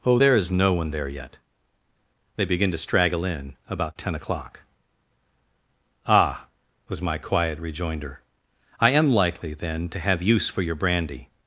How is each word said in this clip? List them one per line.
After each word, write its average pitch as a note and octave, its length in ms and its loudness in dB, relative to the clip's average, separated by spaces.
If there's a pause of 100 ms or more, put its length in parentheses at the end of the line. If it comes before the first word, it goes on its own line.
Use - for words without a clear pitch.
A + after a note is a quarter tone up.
"'Oh, B2 140 4
there C3+ 200 6
is F2+ 140 2
no F#2 240 4
one E2 180 -2
there D2 180 -4
yet. C2+ 280 -12 (1000)
They G2+ 80 0
begin F2+ 260 0
to E2 60 -4
straggle F2 480 0
in C#2+ 300 -6 (120)
about E2+ 300 -6
ten F2 180 -4
o'clock.' D2+ 460 -8 (1400)
"'Ah,' F#2 420 2 (400)
was E2 140 -6
my D#2+ 160 -2
quiet E2 420 -2
rejoinder, D#2+ 640 -6 (580)
'I A#2+ 120 6
am D3 220 4
likely, F2 420 0
then, E2 340 -6
to - 100 -8
have F2+ 220 0
use G#2 280 2
for - 120 -4
your E2 140 -2
brandy. D#2+ 540 -4 (180)